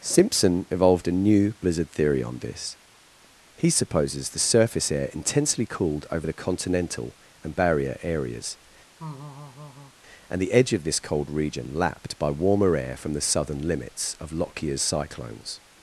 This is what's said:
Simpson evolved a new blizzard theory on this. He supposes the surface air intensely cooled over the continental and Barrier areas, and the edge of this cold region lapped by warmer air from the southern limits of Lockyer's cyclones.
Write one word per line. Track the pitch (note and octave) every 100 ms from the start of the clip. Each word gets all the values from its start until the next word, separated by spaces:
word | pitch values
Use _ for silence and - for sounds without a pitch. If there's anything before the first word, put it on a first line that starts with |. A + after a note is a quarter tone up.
Simpson | - - - - G2 F2+ F#2+
evolved | F2+ F#2 F2+ F2
a |
new | F2+ G2+ G#2 G2+ A2+
blizzard | F#2 E2+ D#2+
theory | - D2+ C2+
on | A#1+ A#1+
this. | A1+ - - - - - - - - - -
He | - E3+
supposes | D#3+ B2+ D#2+ C#2 C#2 C2
the | D#2
surface | - A#2 A2+ E2 -
air | C#2+ C#2
intensely | - - D3 D3 - A2+
cooled | - F2+ D2+ -
over | E2
the | D#2+
continental | - - F2+ F#2 F2+ E2+ - A#1+ - - -
and | D#2
Barrier | D#2 F2 D2+ C2+ B1
areas, | E2+ D#2+ B1+ A#1 - - - - - - D#3+ C3+ D3 C#3 D3 B2+ D3 B2+ C#3 - - - -
and | F2+
the | F#2
edge | A#2 B2+
of | G#2+
this | D2+ -
cold | - D#2 C#2+
region | D2+ D2+ C#2 B1
lapped | D2 E2+ - - -
by | D2
warmer | C#2+ F#2 G2+ G2 D#2
air | B1+ B1+
from | E2+
the | D2
southern | - E2 D2 C#2+ D#2+
limits | D#2 A1+ - - -
of | D2+
Lockyer's | D#2+ F2 - D#2+ C2+
cyclones. | - D2+ D2 - A#1 A1 - - - -